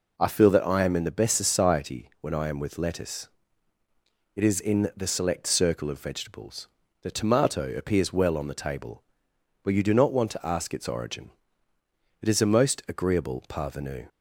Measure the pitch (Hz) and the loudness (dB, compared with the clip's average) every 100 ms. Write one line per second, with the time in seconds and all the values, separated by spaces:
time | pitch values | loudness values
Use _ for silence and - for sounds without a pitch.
0 | _ - 90 - 107 95 - 95 92 87 | _ -2 -2 6 6 6 2 2 2 2
1 | 82 90 113 - 98 - 92 78 - 64 | -2 0 0 2 0 2 2 2 -2 -12
2 | - _ 78 78 78 71 71 - 85 - | -14 _ -6 -4 -4 -4 -8 -4 -6 -6
3 | - - - _ _ _ _ _ _ _ | -10 -12 -14 _ _ _ _ _ _ _
4 | _ _ _ - 107 95 107 104 101 - | _ _ _ 0 2 2 0 0 0 -4
5 | - - 90 - - - 87 82 73 69 | -6 -2 -2 -2 -2 2 2 0 -6 -8
6 | 73 67 - - - - - _ _ _ | -8 -10 -12 -14 -16 -16 -18 _ _ _
7 | 92 - 110 123 147 - 67 64 - 104 | -10 -4 2 4 4 0 -4 -6 0 2
8 | 85 90 92 78 71 71 76 69 60 57 | 2 2 2 0 -6 -6 -6 -6 -10 -14
9 | _ _ _ _ _ _ 98 98 101 110 | _ _ _ _ _ _ 0 2 4 4
10 | 139 127 110 - 78 85 - - - 58 | 4 2 -2 -4 -4 -4 -4 -6 -6 -6
11 | 57 58 - _ _ _ _ _ _ _ | -8 -10 -14 _ _ _ _ _ _ _
12 | _ _ 104 107 104 110 139 - - 85 | _ _ 0 2 4 4 4 0 -6 -2
13 | 90 90 65 64 - - 73 71 69 65 | 0 0 0 -8 -8 -6 -6 -6 -8 -10
14 | 62 _ | -14 _